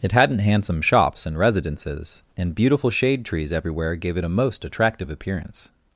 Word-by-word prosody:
It 95 - -2
hadn't 125 -1 +5
handsome 100 -5 +1
shops - - +4
and 80 0 -6
residences, 85 -6 0
and 90 -3 -4
beautiful 130 +2 +3
shade 130 +4 +1
trees 85 -5 -5
everywhere 80 0 -3
gave 85 +1 -5
it 90 - -2
a 85 - -3
most 120 +6 -1
attractive 110 -6 -1
appearance. 95 +5 -8
95 Hz, 170 wpm, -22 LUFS, 80-110 Hz, -, hadn't